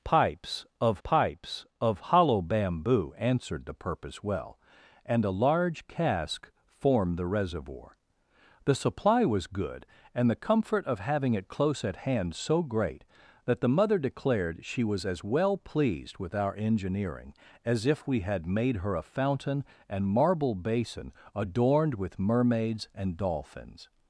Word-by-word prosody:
Pipes - - +2 0.2
of 115 -6 +3
pipes - - +1 0.2
of 110 -4 +2
hollow 170 - +5
bamboo 95 +5 +1
answered 115 - -1
the - - -10
purpose - - -8
well, - - -5 0.4
and 115 -2 +2
a 100 - +1
large 155 - +2
cask 95 - -2 0.2
formed 100 -11 +2
the 90 - -3
reservoir. 85 -8 -4 0.7
The 140 - +5
supply 215 - +3
was 100 - 0
good, 65 +3 -7 0.3
and 120 0 +3
the 110 - +2
comfort 220 - +1
of - - -2
having 140 -4 +1
it 95 -3 -3
close 145 +1 0
at 95 -4 -3
hand 110 -11 -2
so 155 - +1
great, 110 - -2 0.4
that 120 -1 +1
the 125 - +2
mother 210 - +5
declared 115 - -1
she 125 - -2
was 105 -4 -1
as 90 -4 -4
well 175 - +2
pleased 120 - -2
with - - -7
our 100 -1 0
engineering 95 - -2 0.3
as 120 +1 +1
if 150 -1 +1
we 130 -4 +2
had 95 -3 -3
made 110 +7 +1
her 100 +1 -2
a - - -2
fountain 140 0 -2 0.2
and 100 -1 -2
marble 140 - +3
basin 110 +4 -3 0.2
adorned 125 - +3
with 95 -4 -7
mermaids 115 +1 +2
and 95 -4 -5
dolphins. - - -6
115 Hz, 150 wpm, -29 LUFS, 95-140 Hz, 0.7 s, hollow